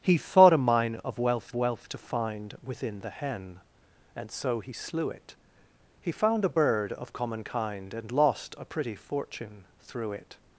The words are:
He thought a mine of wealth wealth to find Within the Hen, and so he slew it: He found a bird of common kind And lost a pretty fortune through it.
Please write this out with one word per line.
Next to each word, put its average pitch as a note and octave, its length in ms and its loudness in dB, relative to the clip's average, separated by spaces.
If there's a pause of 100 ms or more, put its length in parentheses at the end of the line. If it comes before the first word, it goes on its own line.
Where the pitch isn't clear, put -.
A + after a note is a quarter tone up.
He F3 140 6
thought F#3 360 10
a D#3+ 40 4
mine A#2 380 2 (100)
of - 140 -6
wealth A#2+ 360 0
wealth A#2+ 340 -2
to - 80 -10
find G#2+ 680 -6
Within A#2 360 -6
the G#2 100 -8
Hen, F#2+ 520 -8 (540)
and A#2 160 -10
so A#2+ 280 -2
he A2+ 120 -10
slew D#3+ 380 -6
it: - 260 -12 (680)
He F3 80 -2
found G#3+ 340 2
a D3 100 -2
bird A2+ 400 2
of - 200 -10
common A2+ 320 -4
kind G#2 500 -6
And A2 160 -10
lost C#3 480 2
a C3+ 60 -12
pretty A#2+ 320 -6
fortune G#2+ 680 -8 (200)
through A2 280 -6
it. - 220 -14 (220)